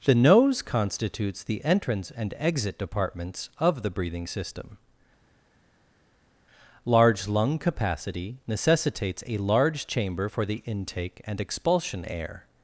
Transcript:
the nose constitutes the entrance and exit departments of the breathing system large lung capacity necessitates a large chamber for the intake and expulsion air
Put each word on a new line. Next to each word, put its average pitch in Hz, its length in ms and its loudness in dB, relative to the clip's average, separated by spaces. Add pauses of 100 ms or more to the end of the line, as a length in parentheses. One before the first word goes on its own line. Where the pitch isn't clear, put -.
the 131 120 4
nose 214 480 6
constitutes 104 800 -4
the 107 200 -4
entrance 139 520 0
and 107 240 -4
exit 143 400 -2
departments 90 800 -4
of 160 240 0
the 101 80 -2
breathing 85 360 -4
system - 520 -10 (2000)
large 117 440 6
lung 110 280 2
capacity 98 840 -2 (100)
necessitates 110 760 0
a 113 120 -4
large 123 500 2
chamber 95 400 -2
for 107 180 -4
the 107 220 -4
intake 95 640 -6
and 104 120 -6
expulsion 165 680 -2
air 80 400 -8 (180)